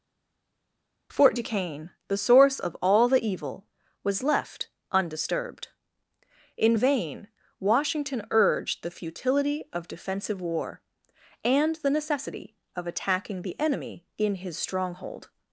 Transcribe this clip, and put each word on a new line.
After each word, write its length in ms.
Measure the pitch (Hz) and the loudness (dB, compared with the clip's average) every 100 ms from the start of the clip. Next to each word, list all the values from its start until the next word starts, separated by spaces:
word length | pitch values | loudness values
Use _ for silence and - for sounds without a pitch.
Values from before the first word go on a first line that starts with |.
| _ _ _ _ _ _ _ _ _ _ _ | _ _ _ _ _ _ _ _ _ _ _
Fort 240 | - 285 | 6 6
Duquesne, 560 | 240 226 214 180 147 160 _ _ | 6 -2 -4 -4 -6 -10 _ _
the 120 | 196 | -4
source 400 | - 254 277 269 | 6 8 8 2
of 180 | 170 - | -6 -2
all 260 | 185 208 240 | 2 4 4
the 160 | 262 | 2
evil, 400 | 220 180 147 - _ _ _ _ | 0 -4 -6 -8 _ _ _ _
was 180 | 196 196 | -4 -2
left 480 | 269 262 - - - _ _ | 0 0 -2 -12 -12 _ _
undisturbed. 800 | 190 175 156 - 170 104 - - _ _ _ _ _ _ _ _ - | 0 0 -6 -4 -2 -4 -10 -18 _ _ _ _ _ _ _ _ 0
In 200 | 220 | 2
vain 540 | 226 247 269 160 113 - _ _ _ | 4 2 2 -2 -8 -14 _ _ _
Washington 680 | 196 240 302 311 285 254 - | 2 2 2 -4 -4 -6 0
urged 520 | 220 190 151 - - | 4 4 2 -4 -6
the 80 | 170 | -8
futility 760 | - 165 - 254 277 285 294 - | -6 -8 -2 0 2 0 -2 -4
of 160 | 175 170 | -8 -6
defensive 540 | 165 - 190 - 190 | -8 -4 -4 -4 -4
war, 400 | 175 165 113 - _ _ _ _ - _ | -2 -2 -4 -10 _ _ _ _ -20 _
and 320 | 240 269 311 311 | 0 2 2 0
the 140 | 277 | 0
necessity 640 | 302 - 285 - - - _ _ | 0 0 -4 -4 -8 -12 _ _
of 120 | - 170 | -6 -6
attacking 560 | 170 - 185 - 190 | -4 -2 -2 -2 -6
the 120 | 180 - | -6 -2
enemy 460 | 311 202 131 135 _ - | 0 0 -4 -10 _ -2
in 200 | 208 190 | -2 0
his 200 | 185 156 | -6 -6
stronghold. 720 | - 185 185 175 113 104 - _ _ | -4 -2 -2 -4 -10 -10 -14 _ _